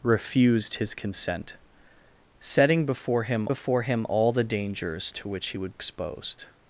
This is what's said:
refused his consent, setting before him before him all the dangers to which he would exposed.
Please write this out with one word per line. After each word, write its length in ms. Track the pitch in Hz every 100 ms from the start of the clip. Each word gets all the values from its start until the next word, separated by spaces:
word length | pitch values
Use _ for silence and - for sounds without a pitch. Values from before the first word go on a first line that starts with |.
refused 720 | 120 110 - 131 123 113 -
his 180 | - 107
consent, 600 | - 101 95 - 85 - - _ _ - _ _ _ _ _
setting 460 | - - 143 165
before 380 | 143 127 - 120
him 240 | 113 117 107
before 360 | 135 - 127
him 220 | 117 117 110
all 240 | 107 113
the 120 | 123
dangers 680 | 113 107 101 98 90 80 -
to 160 | - 101
which 200 | 95 -
he 100 | 98
would 160 | 95
exposed. 760 | - - - 87 - - - - _